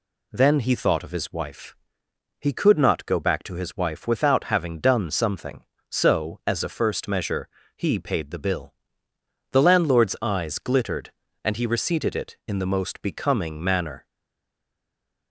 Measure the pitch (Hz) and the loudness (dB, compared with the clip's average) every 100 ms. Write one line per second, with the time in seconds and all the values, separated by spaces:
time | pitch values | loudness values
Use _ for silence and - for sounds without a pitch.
0 | _ _ _ 104 139 147 120 123 98 80 | _ _ _ 4 4 4 0 0 2 0
1 | 73 85 - 82 71 71 - _ _ _ | -2 -6 -6 -6 -8 -10 -20 _ _ _
2 | _ _ _ _ 143 - 202 165 127 85 | _ _ _ _ -4 2 4 6 4 2
3 | - 90 82 78 - 87 87 - 87 78 | 0 0 0 -2 -4 -6 -6 -4 -4 -2
4 | - 117 147 135 - 104 82 82 131 123 | -4 0 2 2 2 -2 -2 0 2 2
5 | 85 - 107 98 71 - _ _ _ - | 0 -2 -2 -2 -8 -14 _ _ _ 0
6 | 165 90 78 95 - 92 90 - 113 101 | 2 2 -2 -6 -4 -4 -6 -2 -2 -2
7 | - 98 - 78 - _ _ _ 165 104 | -4 -4 -2 -6 -6 _ _ _ -2 -2
8 | - 87 73 80 98 82 71 _ _ _ | -2 -4 -4 -4 -4 -4 -8 _ _ _
9 | _ _ _ _ _ 131 151 180 160 123 | _ _ _ _ _ 4 6 4 6 4
10 | 110 - 113 95 82 - - 131 117 78 | 4 0 -2 -2 -4 -6 0 0 0 -6
11 | - _ _ _ - 107 117 113 - 165 | -8 _ _ _ -6 -2 -2 -2 -2 -2
12 | 104 78 - - - 98 92 95 92 - | -2 -4 -8 -12 -6 -2 0 0 -2 -6
13 | 101 - 143 123 82 78 90 92 82 67 | -8 -4 -2 0 -2 -4 -2 -2 -2 -10
14 | _ _ _ _ _ _ _ _ _ _ | _ _ _ _ _ _ _ _ _ _
15 | _ _ _ | _ _ _